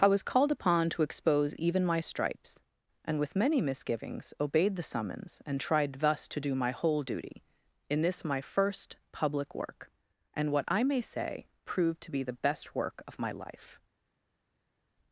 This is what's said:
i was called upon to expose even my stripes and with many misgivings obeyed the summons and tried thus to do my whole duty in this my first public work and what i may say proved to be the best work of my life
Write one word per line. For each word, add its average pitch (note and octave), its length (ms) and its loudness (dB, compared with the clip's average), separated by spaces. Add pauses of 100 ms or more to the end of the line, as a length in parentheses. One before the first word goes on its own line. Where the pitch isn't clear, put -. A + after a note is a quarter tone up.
i G3+ 40 8
was G3 160 4
called C4+ 280 2
upon E3+ 400 2
to - 120 0
expose D3 540 2
even E3+ 280 2
my E3+ 140 2
stripes - 640 -4 (420)
and D#3 160 -2
with - 160 -2
many C4 260 2
misgivings B2 800 -4
obeyed E3 380 4
the E3+ 120 -6
summons - 560 -4
and C#3 140 -2
tried D3 360 2
thus D3+ 340 0
to - 100 -4
do C#3 160 -2
my B2+ 160 2
whole D3+ 320 0
duty - 400 -6 (460)
in D3+ 100 2
this E3+ 240 0
my C#3 180 0
first - 580 -2 (140)
public C#3+ 440 -2
work - 360 -8 (440)
and D3+ 160 0
what C#3+ 160 2
i G3+ 160 2
may C4+ 180 0
say - 460 -6 (160)
proved E3 380 0
to D#3 100 -10
be C#3 100 -2
the B2 180 -6
best - 360 -2
work - 320 -2
of - 100 -14
my A2+ 140 -2
life - 480 -12 (1300)